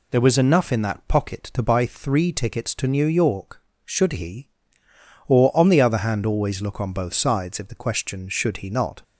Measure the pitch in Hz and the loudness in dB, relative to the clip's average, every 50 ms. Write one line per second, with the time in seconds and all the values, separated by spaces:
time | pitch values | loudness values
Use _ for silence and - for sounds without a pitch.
0 | _ _ - 123 120 135 117 131 127 131 151 185 - - 131 110 107 101 98 - | _ _ 0 4 4 4 4 4 4 4 4 2 2 0 -2 -2 -2 -4 -6 -8
1 | _ _ - 151 - - - - - - - - 110 - 117 120 123 117 - - | _ _ 0 0 0 -2 -14 -14 -14 -8 -6 -4 0 2 2 2 0 -2 -6 -10
2 | - 139 135 151 170 180 143 - 120 113 - 117 - - - - - 127 135 143 | -4 0 0 2 2 0 -2 -2 -4 -4 -4 -6 -8 -8 -6 -4 -4 -2 0 0
3 | 147 156 160 175 175 143 98 98 - _ - - _ _ _ _ _ - - - | 0 0 2 2 2 2 2 -2 -10 _ -20 -20 _ _ _ _ _ -10 -2 0
4 | 185 175 139 90 82 85 95 120 143 _ _ _ _ _ _ _ _ _ _ _ | 0 0 0 -6 -8 -10 -10 -14 -16 _ _ _ _ _ _ _ _ _ _ _
5 | - - - _ _ - 135 127 127 131 - 156 170 190 185 147 127 117 110 104 | -20 -20 -20 _ _ 4 6 6 6 6 6 4 4 6 6 6 4 4 2 0
6 | 104 113 110 104 101 110 107 107 104 101 98 95 101 101 - - 104 95 92 95 | -2 -2 -2 -2 -2 -2 -2 0 -2 -2 -4 -4 -6 -8 -6 -6 -8 -6 -4 -6
7 | 92 87 - - - 139 117 98 92 90 - - 98 - - - - 123 104 - | -6 -6 -6 -4 -2 0 -2 -2 -4 -6 -10 -12 -12 -12 -14 -6 -6 -4 -4 -4
8 | - - - 92 92 92 - - - 117 98 - - 95 104 127 113 76 - - | -6 -8 -10 -10 -10 -8 -6 -4 -4 -4 -4 -4 -8 -6 -4 -2 -4 -4 -6 -14
9 | - _ _ | -20 _ _